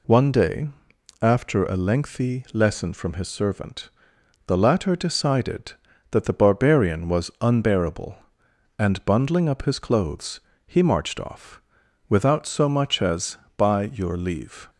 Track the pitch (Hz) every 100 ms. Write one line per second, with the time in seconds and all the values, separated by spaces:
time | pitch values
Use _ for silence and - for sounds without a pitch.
0 | - 117 139 127 87 - 147 - _ _
1 | - _ 113 120 - 104 90 92 92 127
2 | 143 - 127 127 - 110 107 - 85 90
3 | 92 87 92 - 101 92 - - - _
4 | _ _ _ _ - 90 110 180 196 175
5 | 170 - 147 135 - - - - _ _
6 | _ 110 - 95 101 98 131 156 92 80
7 | 85 87 85 _ 117 120 110 98 82 -
8 | - - _ _ _ _ _ - 104 95
9 | - 104 135 175 160 135 - 135 - 117
10 | 82 - - - _ _ _ 175 180 90
11 | - - - - - - _ _ _ _
12 | _ 101 135 147 - - 147 143 139 -
13 | 95 85 - - _ - 104 101 104 127
14 | 90 87 90 80 57 - -